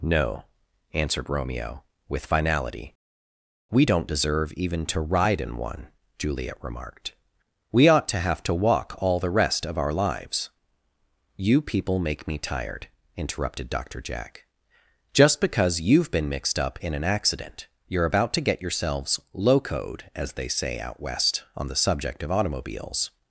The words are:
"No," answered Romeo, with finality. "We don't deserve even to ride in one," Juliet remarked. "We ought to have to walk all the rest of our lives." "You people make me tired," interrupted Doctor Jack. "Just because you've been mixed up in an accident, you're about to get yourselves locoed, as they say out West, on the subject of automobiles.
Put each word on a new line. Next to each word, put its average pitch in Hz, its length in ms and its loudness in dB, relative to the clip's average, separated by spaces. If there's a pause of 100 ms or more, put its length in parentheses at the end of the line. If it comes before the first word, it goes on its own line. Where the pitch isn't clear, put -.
"No," 76 440 0 (480)
answered 76 360 -2
Romeo, 62 540 -4 (260)
with 67 160 -4
finality. 76 720 -2 (720)
"We 131 160 6
don't 87 220 2
deserve 76 460 0
even 85 340 -2
to - 140 -2
ride 90 400 2
in 58 160 -6
one," 58 320 -8 (280)
Juliet 65 460 -4
remarked. 58 500 -10 (580)
"We 127 160 8
ought 156 220 6
to 98 100 -2
have 85 240 0
to 95 100 0
walk 95 440 2
all 92 220 2
the 90 100 0
rest 92 360 2
of 82 120 -4
our 76 160 0
lives." 78 560 -4 (840)
"You 113 260 4
people 95 380 0
make 76 280 -2
me 78 100 -4
tired," 60 500 -6 (280)
interrupted 67 540 -4
Doctor 58 320 -6
Jack. - 440 -10 (680)
"Just 143 260 8
because 90 420 2
you've 139 300 4
been 76 180 0
mixed 69 280 -4
up 67 260 -4
in 85 100 -2
an 73 100 -2
accident, - 640 -4 (200)
you're 87 180 0
about 101 280 0
to 165 80 0
get 110 200 0
yourselves 73 580 -2 (140)
locoed, 95 840 0
as 71 180 -6
they 64 140 -6
say 62 320 -4
out 57 200 -10
West, - 440 -2 (120)
on 71 120 -4
the 65 80 -6
subject 71 480 0
of 76 80 -4
automobiles. 73 800 -4 (200)